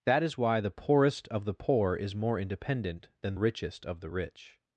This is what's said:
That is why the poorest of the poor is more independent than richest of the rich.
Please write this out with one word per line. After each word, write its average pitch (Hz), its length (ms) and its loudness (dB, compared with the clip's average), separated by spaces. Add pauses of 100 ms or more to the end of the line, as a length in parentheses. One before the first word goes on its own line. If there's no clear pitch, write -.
That 139 180 4
is 165 140 -4
why 113 240 2
the 101 100 -2
poorest 143 560 4
of 104 180 -4
the 101 80 -2
poor 101 420 2
is 98 200 -6
more 110 240 0
independent 98 680 -4 (120)
than 98 140 -4
richest 101 520 -2
of 85 140 -6
the 80 100 -10
rich. - 520 -8 (160)